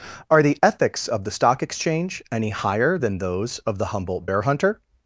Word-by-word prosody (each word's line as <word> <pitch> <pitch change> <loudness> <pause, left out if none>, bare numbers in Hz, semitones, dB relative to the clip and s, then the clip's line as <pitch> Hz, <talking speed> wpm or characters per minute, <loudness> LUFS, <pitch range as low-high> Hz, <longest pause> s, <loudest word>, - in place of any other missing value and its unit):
Are 155 -1 +8
the 145 -1 +3
ethics - - +3
of - - -3
the 105 - -7
stock 120 +5 +3
exchange 165 +3 -3
any 110 -2 -2
higher 105 - +1
than 100 - -2
those 95 +6 -4
of 110 -3 -5
the 115 - -2
Humboldt 95 -3 -6
bear 100 +2 0
hunter? 170 - +1
115 Hz, 190 wpm, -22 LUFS, 100-155 Hz, -, Are